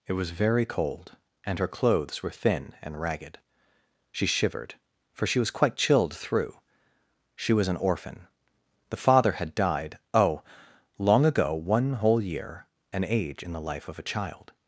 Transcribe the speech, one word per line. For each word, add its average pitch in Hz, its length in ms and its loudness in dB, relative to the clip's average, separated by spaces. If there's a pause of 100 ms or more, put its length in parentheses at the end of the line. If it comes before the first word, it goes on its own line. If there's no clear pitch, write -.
It 98 60 -2
was 92 180 -2
very 110 340 2
cold, - 500 -4 (300)
and 95 140 -4
her 92 80 0
clothes 90 560 0
were 82 80 -4
thin 80 500 -2
and 78 180 -10
ragged. 80 380 -6 (760)
She - 140 -2
shivered, 71 500 -2 (380)
for - 140 -2
she - 120 0
was 92 120 0
quite 131 240 0
chilled 107 380 2
through. - 440 -4 (760)
She - 180 0
was 104 140 4
an 90 100 0
orphan. - 500 -4 (640)
The - 80 -6
father 127 360 6
had 80 220 -6
died, 78 440 -2 (140)
oh! 95 280 4 (560)
long 104 280 6
ago, 95 280 2
one 107 400 0
whole 110 280 2
year, 85 440 -8 (260)
an 95 120 -2
age 90 380 -2
in 87 140 -10
the 80 80 -6
life 76 260 -6
of 80 120 -12
a - 100 -10
child. - 440 -8 (160)